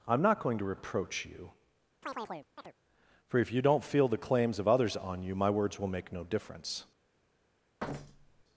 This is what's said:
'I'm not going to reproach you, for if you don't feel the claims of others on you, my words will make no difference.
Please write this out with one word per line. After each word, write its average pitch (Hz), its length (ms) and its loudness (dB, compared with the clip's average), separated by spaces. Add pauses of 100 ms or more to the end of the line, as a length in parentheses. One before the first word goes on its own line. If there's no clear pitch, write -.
'I'm 120 140 4
not 208 180 4
going 120 180 0
to 104 80 -2
reproach - 600 -4
you, 85 260 -16 (1800)
for 131 100 0
if 110 140 2
you 123 100 0
don't 139 220 4
feel 139 240 4
the 113 100 0
claims 117 420 2
of 95 80 2
others 117 280 4
on 92 260 -6
you, 92 140 -4
my 98 140 4
words 101 280 0
will 98 100 -4
make 92 240 -6
no 87 120 -8
difference. 87 640 -8 (1700)